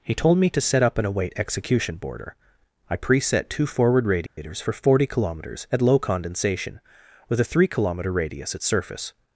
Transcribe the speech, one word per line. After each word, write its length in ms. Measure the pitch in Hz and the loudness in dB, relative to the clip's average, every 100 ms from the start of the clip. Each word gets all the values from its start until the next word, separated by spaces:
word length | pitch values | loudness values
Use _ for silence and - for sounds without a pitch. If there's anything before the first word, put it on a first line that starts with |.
He 120 | - | -4
told 220 | 113 160 180 | 2 4 6
me 120 | 185 | 4
to 120 | - | 2
set 220 | - 131 | 2 2
up 140 | 123 - | 2 2
and 80 | |
await 280 | 104 98 90 | -2 -2 -4
execution 600 | - - - - 123 - | -4 -6 -6 0 0 0
border. 400 | 82 67 58 - - _ _ _ _ _ | -6 -10 -10 -14 -18 _ _ _ _ _
I 80 | 87 | -6
preset 520 | - 131 - 110 - | 2 2 2 -2 -2
two 180 | - 113 | -4 -2
forward 380 | - 120 127 | 2 4 4
radiators 540 | 110 90 80 - 78 - | 2 -2 -2 -12 -14 -8
for 140 | - | -6
forty 340 | - 139 135 139 | 0 4 4 2
kilometers 600 | - 95 80 64 57 - | 0 -2 -4 -10 -12 -4
at 100 | 127 | 2
low 180 | 135 135 | 4 4
condensation, 800 | - 92 85 90 101 92 - 95 _ - _ _ _ | 2 -4 -4 -2 -2 -2 -6 -12 _ -20 _ _ _
with 100 | 120 | 0
a 60 | |
three 220 | 117 160 185 | 2 2 2
kilometer 440 | - 95 87 92 | 2 -2 -2 -2
radius 440 | 90 80 71 65 | -2 -2 -6 -10
at 80 | - | -6
surface. 500 | - 104 - 50 - _ _ | 0 0 -2 -12 -12 _ _